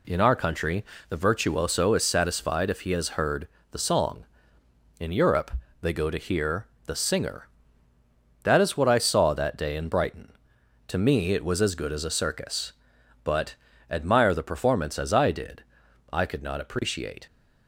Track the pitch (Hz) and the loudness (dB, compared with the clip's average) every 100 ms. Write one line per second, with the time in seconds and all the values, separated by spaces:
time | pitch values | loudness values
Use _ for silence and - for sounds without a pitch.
0 | - 87 113 127 85 82 78 92 - - | -2 4 4 4 0 -2 -2 -2 -6 -20
1 | - 85 98 113 - 80 85 - 90 98 | -10 0 2 2 0 0 0 2 2 2
2 | - 90 85 - 78 80 98 92 90 87 | 2 2 0 0 -2 0 -2 -2 -2 -2
3 | 80 - 76 73 78 _ _ - - 170 | -2 -2 -2 -4 -8 _ _ -8 0 0
4 | 80 - - _ _ _ _ _ _ _ | 0 -6 -20 _ _ _ _ _ _ _
5 | 82 95 170 78 - - - _ 85 76 | -6 0 2 2 -2 -10 -10 _ -4 -2
6 | 78 80 - 87 76 87 - _ - 165 | -2 -4 -2 -2 0 -4 -8 _ -10 -4
7 | - 185 82 50 - _ _ _ _ _ | -2 -2 -2 -8 -20 _ _ _ _ _
8 | _ _ _ _ - 143 196 - 127 120 | _ _ _ _ 4 4 4 2 4 4
9 | - 113 80 71 71 - 76 76 82 92 | 4 4 4 2 -4 -2 -4 -4 -2 0
10 | 80 - - - _ _ _ _ - 92 | 0 -4 -20 -20 _ _ _ _ -6 0
11 | 113 135 87 98 92 90 104 85 73 76 | 2 2 2 0 0 0 0 0 -6 -4
12 | 80 - 80 - - - - _ _ _ | -4 -2 -2 -4 -8 -8 -8 _ _ _
13 | _ _ - 76 71 - _ _ - 85 | _ _ -2 0 -2 -10 _ _ -8 -6
14 | 78 120 110 82 - 87 123 120 76 - | 2 4 6 2 -4 -2 0 0 -2 -4
15 | 73 110 135 73 58 - _ _ _ _ | 2 4 2 0 -8 -14 _ _ _ _
16 | _ 82 92 73 69 71 67 127 - - | _ -2 -2 -4 -6 -8 -6 -4 -4 -6
17 | 55 50 - _ _ _ | -8 -12 -20 _ _ _